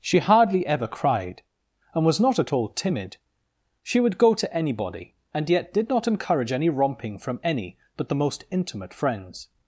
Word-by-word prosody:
She 180 - +3
hardly 210 -1 +5
ever 150 -8 -1
cried, 90 -4 -2 0.5
and 160 -1 +1
was 160 +4 +4
not 255 +1 +4
at - - 0
all 120 -6 0
timid. 170 - -4 0.7
She 245 - +1
would 235 -6 +2
go 230 -1 +7
to 210 -1 -3
anybody, 145 -10 -4 0.2
and 150 +1 -3
yet 175 0 +1
did 215 +2 0
not 240 -3 +1
encourage 175 - 0
any 150 +6 +1
romping 135 -8 -2
from 125 -1 -6
any 130 - -3 0.2
but - - -4
the - - -2
most 145 -1 -1
intimate 175 - -5
friends. 110 -11 -5
160 Hz, 180 wpm, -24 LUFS, 125-195 Hz, 0.7 s, go